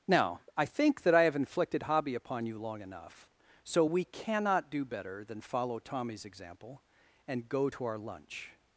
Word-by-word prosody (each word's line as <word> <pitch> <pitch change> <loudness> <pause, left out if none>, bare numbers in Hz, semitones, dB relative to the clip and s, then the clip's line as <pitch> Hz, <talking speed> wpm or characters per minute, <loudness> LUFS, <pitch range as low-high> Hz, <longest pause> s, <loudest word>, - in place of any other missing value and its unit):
Now, - - +4 0.2
I - - +4
think 295 -1 +2
that 175 -2 +7
I 170 - +10
have 160 -3 +4
inflicted 155 +3 -1
hobby 150 -4 +1
upon 120 0 -5
you 110 -1 -7
long 110 -1 -7
enough, 95 -1 -16 0.3
so 165 -2 +4
we 175 +4 +2
cannot 200 -6 0
do 145 -2 -3
better 105 -5 -9
than 110 0 -12
follow 120 -2 -3
Tommy's 120 -6 -7
example, 95 -3 -16 0.5
and 120 -3 -5
go 140 +1 +1
to 130 -1 -7
our 110 -2 -3
lunch." 105 -8 -11
125 Hz, 180 wpm, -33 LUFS, 110-155 Hz, 0.5 s, I